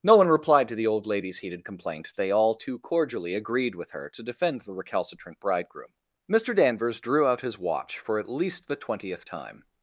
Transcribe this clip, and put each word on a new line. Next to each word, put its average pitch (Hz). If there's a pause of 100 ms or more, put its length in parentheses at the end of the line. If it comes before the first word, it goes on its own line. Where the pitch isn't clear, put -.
No 208
one 190
replied 151
to 120
the 110
old 107
lady's 101
heated 87
complaint. 85
They 98
all 110
too 123
cordially 120
agreed 113
with 87
her 73
to -
defend 123
the 98
recalcitrant 90
bridegroom. 90 (340)
Mister 226
Danvers 120
drew 143
out 123
his 117
watch 82
for 107
at 104
least 175
the 143
twentieth 98
time. 55 (180)